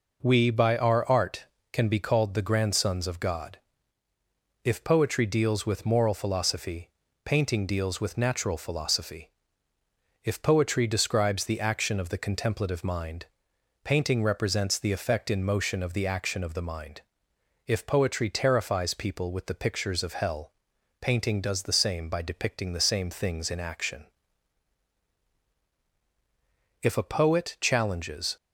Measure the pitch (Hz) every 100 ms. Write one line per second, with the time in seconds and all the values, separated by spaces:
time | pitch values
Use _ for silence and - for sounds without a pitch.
0 | _ _ 123 123 120 113 113 117 117 117
1 | - 127 90 - - _ _ - 113 104
2 | - 117 107 101 98 110 110 95 101 92
3 | 90 87 95 85 69 - _ _ _ _
4 | _ _ _ _ _ _ 127 110 - 160
5 | 143 - 113 110 110 107 - 98 110 117
6 | 113 98 101 92 85 - - 85 - _
7 | _ _ - 147 143 110 95 98 95 90
8 | 107 - 123 123 104 80 - 82 73 -
9 | - 82 - _ _ _ _ _ _ _
10 | _ _ - - - 156 143 - 117 110
11 | - 110 104 98 - 110 107 110 - 101
12 | 90 98 - 98 117 104 98 90 95 87
13 | 82 85 - _ _ _ _ _ - 147
14 | 143 123 107 101 104 104 98 - 107 95
15 | - 113 - 101 95 101 - 95 90 90
16 | 95 92 - 98 85 85 85 80 76 71
17 | _ _ _ _ _ _ - 113 - 143
18 | 135 - 110 - 135 127 - 95 90 -
19 | 101 - 90 92 - 87 113 - 101 90
20 | 85 - 98 78 - _ _ _ _ _
21 | - 120 113 104 101 95 - - 107 87
22 | 82 87 85 85 107 - 92 85 - 104
23 | 90 - 98 80 82 87 87 80 - -
24 | - _ _ _ _ _ _ _ _ _
25 | _ _ _ _ _ _ _ _ _ _
26 | _ _ _ _ _ _ _ _ 113 -
27 | - - 156 170 170 - - 123 110 87
28 | 78 76 - - _